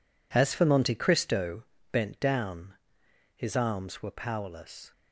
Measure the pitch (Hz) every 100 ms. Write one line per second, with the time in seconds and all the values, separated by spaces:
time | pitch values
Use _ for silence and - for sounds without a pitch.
0 | _ _ _ 120 139 - 165 139 127 113
1 | - 170 - 107 87 92 - _ _ 120
2 | 104 - 139 135 101 85 92 - _ _
3 | _ _ _ _ 113 131 117 101 95 -
4 | 104 - 117 110 98 82 80 - - _
5 | _